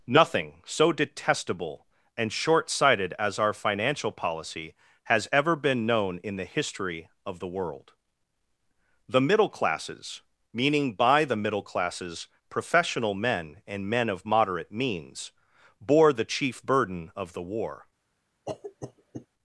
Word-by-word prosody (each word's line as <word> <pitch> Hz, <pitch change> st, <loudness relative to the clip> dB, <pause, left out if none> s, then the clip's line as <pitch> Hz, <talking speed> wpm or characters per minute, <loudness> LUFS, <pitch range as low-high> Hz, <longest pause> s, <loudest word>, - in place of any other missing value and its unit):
Nothing 75 Hz, +3 st, +4 dB
so 160 Hz, +2 st, +3 dB
detestable 150 Hz, -2 st, -2 dB, 0.3 s
and 115 Hz, -1 st, -1 dB
short 160 Hz, +1 st, +2 dB
sighted 115 Hz, -11 st, +4 dB
as 105 Hz, -2 st, -1 dB
our 105 Hz, -1 st, +2 dB
financial -, -, -1 dB
policy 80 Hz, 0 st, -7 dB, 0.3 s
has -, -, +3 dB
ever 145 Hz, +5 st, +4 dB
been 135 Hz, -6 st, 0 dB
known 105 Hz, -6 st, 0 dB
in 105 Hz, -2 st, -7 dB
the 95 Hz, -, -6 dB
history 90 Hz, -, -5 dB, 0.2 s
of 95 Hz, -3 st, -9 dB
the 95 Hz, -, -8 dB
world. 95 Hz, +2 st, -8 dB, 1.1 s
The 130 Hz, -, +4 dB
middle 205 Hz, +7 st, +4 dB
classes, -, -, -4 dB, 0.3 s
meaning 140 Hz, +1 st, +1 dB
by 145 Hz, +9 st, +5 dB
the -, -, -1 dB
middle 105 Hz, -2 st, -2 dB
classes 85 Hz, -1 st, -5 dB, 0.2 s
professional 165 Hz, -11 st, +1 dB
men 95 Hz, -8 st, -2 dB
and 100 Hz, 0 st, -7 dB
men 120 Hz, 0 st, +1 dB
of 95 Hz, -1 st, -5 dB
moderate 110 Hz, -2 st, +1 dB
means, 105 Hz, -, -5 dB, 0.5 s
bore 155 Hz, +2 st, +6 dB
the 115 Hz, -6 st, -3 dB
chief 135 Hz, -5 st, -3 dB
burden 95 Hz, -11 st, 0 dB
of 95 Hz, -3 st, -9 dB
the -, -, -9 dB
war. 105 Hz, +6 st, -7 dB
110 Hz, 130 wpm, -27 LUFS, 95-135 Hz, 1.1 s, bore